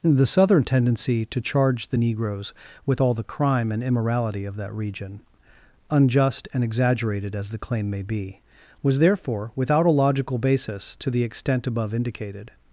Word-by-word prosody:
The 140 -5 +5
Southern 190 - +5
tendency 120 -2 +1
to 125 +3 -4
charge 130 -1 +1
the 130 - -1
negroes 110 -4 -2 0.3
with 135 -1 +1
all 125 -2 +4
the 115 - -5
crime 130 -2 0
and 110 +2 -3
immorality 115 -4 -1
of 100 0 -9
that 100 0 -8
region, 100 -2 -8 0.7
unjust 135 -2 +3
and 130 -3 0
exaggerated 115 -4 -1
as 100 0 -6
the 110 - -7
claim 110 -2 -4
may 100 -1 -5
be, 95 -1 -7 0.4
was 135 -1 +2
therefore 135 - +2
without 150 +5 +3
a 170 - +6
logical 135 -3 +2
basis 125 -5 -1
to 135 - -3
the 120 0 +1
extent 125 +2 -2
above 115 -3 -3
indicated. 110 -3 -6
120 Hz, 165 wpm, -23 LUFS, 110-135 Hz, 0.7 s, a